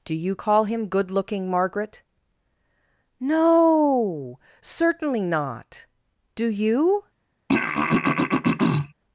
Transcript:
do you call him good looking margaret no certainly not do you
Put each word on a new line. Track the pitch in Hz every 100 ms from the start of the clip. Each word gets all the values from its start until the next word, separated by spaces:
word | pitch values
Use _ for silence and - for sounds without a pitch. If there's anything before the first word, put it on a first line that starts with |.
do | -
you | 160 175
call | 190 214 208
him | 214 226 208
good | 196 185
looking | 190 190 202 185
margaret | 180 185 208 214 - _ _ _ _ _ _ _ _ _ _ _ _
no | 262 320 330 330 330 311 294 262 214 156 127 123 _ _
certainly | - - 330 330 302 240
not | 180 160 139 113 - - - _ _ _ _
do | - 233
you | 202 214 240 339 403 _ _ _ _ _ - - 73 76 80 82 - - - - - 165 147 143 _ _